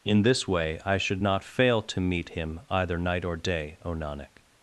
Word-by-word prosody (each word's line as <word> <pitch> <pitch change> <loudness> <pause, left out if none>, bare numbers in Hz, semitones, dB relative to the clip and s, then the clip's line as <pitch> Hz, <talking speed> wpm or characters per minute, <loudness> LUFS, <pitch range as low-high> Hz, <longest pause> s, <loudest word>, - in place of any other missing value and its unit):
In 105 0 +5
this 130 +1 +4
way 80 -3 0
I 100 0 +2
should 95 0 0
not 95 -1 +2
fail 125 -4 +3
to 110 - -5
meet 90 -1 -1
Him 80 -1 -7
either 90 -2 +1
night 90 +1 -1
or 85 -1 -2
day, 80 -3 -3
O 85 0 -5
Nanak. 75 -3 -9
90 Hz, 210 wpm, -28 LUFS, 80-100 Hz, -, In